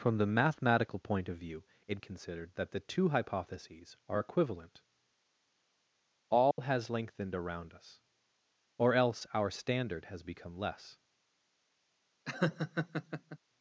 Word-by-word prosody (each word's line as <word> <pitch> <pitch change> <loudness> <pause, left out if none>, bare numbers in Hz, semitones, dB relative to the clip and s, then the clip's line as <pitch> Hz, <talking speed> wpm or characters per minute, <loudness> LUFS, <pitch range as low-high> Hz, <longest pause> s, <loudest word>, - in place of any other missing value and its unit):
From 115 -3 +3
the 105 - +4
mathematical 115 -1 +4
point 95 -2 -2
of 90 - -6
view, 80 -2 -11 0.2
it 100 -1 -5
considered 90 -3 -11
that - - -4
the 100 - -3
two 185 - +2
hypotheses 120 -6 -3
are 105 - 0
equivalent; 105 - -1 1.5
all 125 +5 +6
has 125 -3 0
lengthened 115 -4 -4
around 85 -2 -6
us, - - -21 0.7
or 120 +1 +6
else 125 -2 +4
our 105 -3 +1
standard 120 -7 -2
has 90 -4 -12
become 85 0 -12
less. 100 - -6
105 Hz, 115 wpm, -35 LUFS, 90-120 Hz, 1.5 s, all